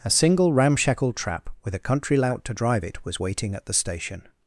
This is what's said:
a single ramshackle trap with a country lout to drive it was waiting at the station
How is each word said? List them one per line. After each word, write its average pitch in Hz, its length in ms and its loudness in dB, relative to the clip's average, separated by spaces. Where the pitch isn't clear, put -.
a 120 60 -6
single 180 420 4
ramshackle 135 600 2
trap - 380 -6
with 92 120 -6
a 95 40 -6
country 143 380 0
lout 127 280 0
to 113 100 -6
drive 117 300 0
it - 200 -10
was - 160 -8
waiting 98 380 -4
at - 100 -12
the 92 80 -6
station 87 540 -6